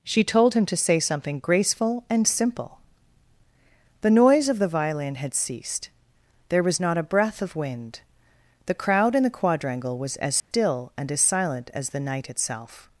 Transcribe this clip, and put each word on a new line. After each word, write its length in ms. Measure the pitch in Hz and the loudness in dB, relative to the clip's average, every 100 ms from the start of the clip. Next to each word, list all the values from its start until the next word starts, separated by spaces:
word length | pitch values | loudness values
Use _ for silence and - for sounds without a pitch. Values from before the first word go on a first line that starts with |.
She 200 | - 220 | 0 0
told 300 | 208 226 240 | 4 4 6
him 120 | 233 | 4
to 120 | 190 175 | 0 0
say 220 | - 165 | 2 2
something 400 | - 147 147 143 | 2 -4 -4 -6
graceful 640 | - 180 202 - 226 240 _ | 2 2 2 0 -2 -4 _
and 180 | 226 214 | 0 2
simple. 520 | - 233 233 - - _ _ _ _ _ _ _ _ _ _ _ _ | 2 -2 -2 -12 -14 _ _ _ _ _ _ _ _ _ _ _ _
The 80 | 214 | 4
noise 400 | 220 247 294 277 | 8 8 6 2
of 100 | 226 | 0
the 80 | 196 | 0
violin 480 | 160 151 151 139 | 0 -2 -2 -6
had 200 | 135 143 | -6 -6
ceased. 540 | - - 123 - - - _ _ _ _ _ _ | -4 -4 -8 -8 -10 -10 _ _ _ _ _ _
There 140 | 180 | 0
was 160 | 180 170 | 2 0
not 180 | 180 170 | 0 -2
a 60 | |
breath 380 | 156 196 220 - | 0 0 0 -2
of 140 | 185 | -8
wind. 460 | 156 143 123 117 - _ _ _ _ _ _ | -6 -6 -8 -12 -16 _ _ _ _ _ _
The 80 | - | -6
crowd 420 | 180 - 196 226 | -4 0 2 2
in 80 | 269 | 2
the 60 | 254 | 0
quadrangle 680 | - 185 156 139 123 127 123 | 0 -2 0 -4 -6 -6 -6
was 200 | 135 - | -6 -6
as 180 | 143 | -4
still 560 | - _ 233 208 127 123 - | -4 _ -2 0 -2 -6 -10
and 140 | 139 | -6
as 100 | 147 | 0
silent 480 | - 190 180 127 120 | 0 0 -2 -4 -8
as 160 | - 135 | -8 -6
the 100 | 139 | -6
night 300 | 139 135 - | -6 -6 -8
itself. 580 | 123 - 113 117 - - _ | -8 -6 -8 -12 -20 -20 _